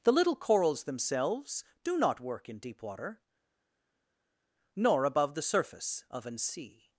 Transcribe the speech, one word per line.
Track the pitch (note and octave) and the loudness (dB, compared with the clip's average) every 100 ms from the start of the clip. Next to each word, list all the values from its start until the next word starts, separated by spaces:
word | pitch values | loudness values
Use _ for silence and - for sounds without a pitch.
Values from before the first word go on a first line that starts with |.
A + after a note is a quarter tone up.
The | - | 4
little | C#4 F4+ | 4 2
corals | C4+ - G#3 E3+ C#3 | 0 4 4 4 0
themselves | - C3 - C3 C#3 B3 C#4+ - - _ | -6 -6 -2 0 0 -2 -6 -12 -12 _
do | E4 F4+ | -4 2
not | F#3+ A2+ | 2 0
work | B2 A#2 - | -6 -8 -10
in | G#2+ | -12
deep | B2 A2 | -12 -10
water, | A2 G2 D#3 A3 _ _ _ _ _ _ _ _ _ _ _ _ _ _ _ | -10 -8 -10 -12 _ _ _ _ _ _ _ _ _ _ _ _ _ _ _
nor | - A#3 D3 | 0 4 4
above | C#3 C#3 C#3+ | 4 2 2
the | D3 | 0
surface | - G3+ - - - - _ | 0 0 0 -8 -10 -10 _
of | B2+ A#2+ | -10 -8
an | A#2 | -8
sea. | - - A#2 A2+ _ | -8 -8 -14 -18 _